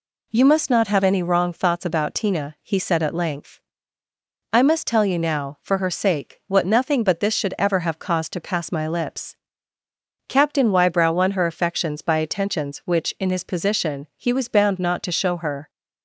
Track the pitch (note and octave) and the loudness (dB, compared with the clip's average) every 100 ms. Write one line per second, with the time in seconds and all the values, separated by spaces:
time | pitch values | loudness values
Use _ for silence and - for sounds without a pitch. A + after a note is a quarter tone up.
0 | _ _ _ A3 C4+ D#4 - A#3+ A3 G3+ | _ _ _ 2 4 2 2 0 2 2
1 | F#3+ F#3+ F3 F3 F3 E3+ F#3 F3 E3+ E3 | 2 0 0 0 0 0 -2 0 -2 -2
2 | D3+ - G#3 F3+ C#3+ - _ F#3+ - E3 | -2 -2 -2 -2 -4 -12 _ -4 0 -2
3 | D#3 E3 E3+ C#3+ - - _ _ _ _ | 0 -2 -4 -4 -12 -20 _ _ _ _
4 | _ _ _ _ _ A#3 C4+ D#4+ - A3+ | _ _ _ _ _ 2 4 2 2 2
5 | G#3 F3 E3 D3+ C#3 C#3+ - F#3+ F#3 - | 2 0 0 -2 -4 -10 -4 -2 -2 0
6 | G3+ D3+ - - _ - F3+ A3 - C#4 | 0 0 -4 -20 _ 2 4 2 2 0
7 | G3+ E3 G#3 - F#3+ - G3 F#3+ E3+ - | 2 2 0 0 -4 0 0 0 -2 -4
8 | - E3 D#3+ F3 - F3 - E3 D#3 E3+ | -2 -2 -2 -8 -4 -6 -2 -4 -2 -2
9 | D3+ - - - _ _ _ _ _ _ | -4 -6 -14 -18 _ _ _ _ _ _
10 | _ _ - C4+ C#4+ - A#3+ F#3 F3+ E3+ | _ _ -4 0 2 2 2 4 2 2
11 | E3 E3+ F#3 G3 E3+ - E3+ - D#3+ D3 | 2 2 0 0 -2 0 -4 -2 -6 -4
12 | - D#3+ D#3 - G3 - C#3+ - - E3+ | -2 0 -2 -4 -4 -2 -4 -8 -2 0
13 | - - F#3 F#3 - E3+ G3 G#3+ D#3+ C#3 | 0 -4 -2 -2 -4 -2 -2 -2 -4 -4
14 | D3 _ B3 B3 A#3+ G#3 G#3 F3+ F3+ F3 | -10 _ -2 -2 2 2 2 0 -2 -2
15 | - - F3+ F3 D#3+ C#3+ D3+ _ _ _ | -4 -2 -2 -2 -4 -6 -10 _ _ _